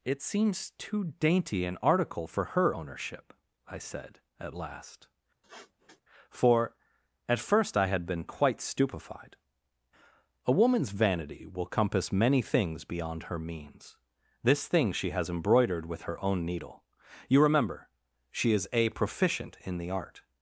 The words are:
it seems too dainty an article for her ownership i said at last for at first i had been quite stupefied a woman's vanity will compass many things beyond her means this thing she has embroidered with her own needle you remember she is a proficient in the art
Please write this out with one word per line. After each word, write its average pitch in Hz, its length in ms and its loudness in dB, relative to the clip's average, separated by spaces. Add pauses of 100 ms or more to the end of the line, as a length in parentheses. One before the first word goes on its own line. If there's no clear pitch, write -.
it 135 180 -4
seems 208 560 0
too 196 380 -4
dainty 156 500 2
an 90 160 -4
article 147 440 0
for - 300 -4
her 175 200 2
ownership - 600 -12 (340)
i - 120 -10
said - 420 -12 (180)
at 80 140 -10
last 78 560 -12 (1200)
for 117 440 4 (540)
at 120 100 2
first - 380 2
i 95 120 4
had 90 180 -2
been 85 180 -4
quite - 340 0
stupefied - 760 -6 (1080)
a 127 60 4
woman's 196 380 4
vanity 90 540 0
will 87 320 -6
compass 104 340 2
many 120 300 4
things 85 440 -2
beyond 82 400 -6
her 85 140 -6
means 80 600 -10 (440)
this 135 240 2
thing 127 260 2
she 90 180 -2
has 87 180 -2
embroidered 90 560 2
with 82 180 -8
her 85 220 -8
own 95 200 0
needle 82 380 -6 (460)
you 139 140 6
remember 135 480 0 (400)
she 113 220 0
is 98 200 2
a 117 160 2
proficient - 720 -2
in 90 160 -4
the 87 140 -4
art - 320 -6 (180)